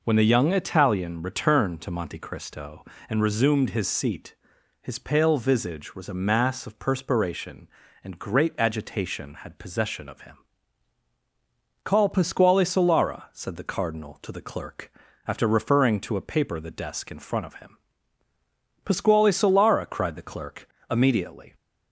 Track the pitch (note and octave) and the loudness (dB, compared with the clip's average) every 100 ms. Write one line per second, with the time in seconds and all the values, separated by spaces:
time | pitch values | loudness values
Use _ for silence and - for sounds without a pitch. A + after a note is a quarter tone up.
0 | - G#2+ A2 A#2+ D3 F#3+ F#3 E3 C#3 G2+ | 4 4 6 6 4 0 2 4 4 4
1 | F2 E2+ E2 - - D3 G2 D#2+ - E2+ | -2 -6 -6 -2 2 2 2 -4 -6 -6
2 | D#2+ - - E2 - - D2 D2+ - - | -6 -10 -10 -10 -10 -12 -12 -14 -20 -20
3 | - A2 G#2+ G#2+ C#3 D3 B2+ A2 G2 - | -4 0 2 4 2 4 0 -2 -4 -2
4 | B2+ F2 - _ _ _ _ _ - - | -2 -4 -12 _ _ _ _ _ -12 -10
5 | - D3+ D#3+ D3 A2+ B2+ F#2 D#2+ - F#2+ | -2 0 2 2 2 0 0 -8 -12 -12
6 | F#2 F#2 G2 A2 B2+ B2+ - - - C3 | -8 -2 0 2 0 -2 -12 -6 -4 -4
7 | - B2 F#2 E2+ F2+ C#2 F2 _ - _ | 0 0 0 -4 -10 -14 -20 _ -20 _
8 | G2 F2+ - A#2 D#3+ - A2+ G#2+ - - | -14 -10 -2 0 0 0 -2 -2 -6 -6
9 | F2+ - C#2+ D2 F2 - F#2 G2 G#2+ - | -4 -8 -12 -14 -18 -14 -8 -4 -4 -6
10 | C#2 C2+ - - _ _ _ _ _ _ | -14 -16 -20 -20 _ _ _ _ _ _
11 | _ _ _ _ _ _ _ _ - G#3+ | _ _ _ _ _ _ _ _ 0 2
12 | G3+ F#3+ F3 - F#3 F#3+ F#3 F#3+ F3 D#3+ | 4 2 0 4 4 6 2 2 4 4
13 | F2 - - - - E2 - - F2 D#2+ | 2 -4 -16 -12 -10 -8 -6 -2 -2 -4
14 | D2 - - F2 - - D2 - - _ | -12 -14 -12 -12 -8 -8 -8 -14 -20 _
15 | _ _ - G#2 A2+ A2 - C#3+ C3 G#2 | _ _ -6 0 2 2 4 4 4 2
16 | - G#2 - - - E2 D#2+ D#2+ D#2+ - | -2 -6 -2 -2 -2 -4 -8 -8 -8 -8
17 | - D2+ - A2+ E2 - - _ _ _ | -12 -14 -4 -4 -4 -14 -20 _ _ _
18 | _ _ _ _ _ _ _ _ - F#3 | _ _ _ _ _ _ _ _ -4 2
19 | - G#3+ G#3+ - G3+ F#3+ A3 C#3 F2 - | 4 6 4 4 4 6 4 2 -2 -4
20 | F2+ D#2+ - - D2 - - _ _ A#2 | -4 -4 -10 -10 -10 -12 -20 _ _ 2
21 | C3+ A2+ F2 C#2+ - _ _ _ _ | 2 2 -4 -12 -20 _ _ _ _